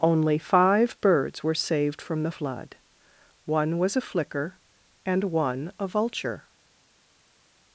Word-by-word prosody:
Only 155 -2 +4
five 190 +8 +4
birds 175 -11 +2
were 160 +1 +1
saved 145 -2 0
from 155 -2 -4
the 160 - -2
flood. 140 -7 -8 0.7
One 155 +2 0
was 190 +7 +1
a - - +2
flicker 160 - -4 0.5
and 190 +1 +1
one 155 -2 -2
a 195 -2 -3
vulture. 215 +5 -3
165 Hz, 125 wpm, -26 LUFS, 155-185 Hz, 0.7 s, Only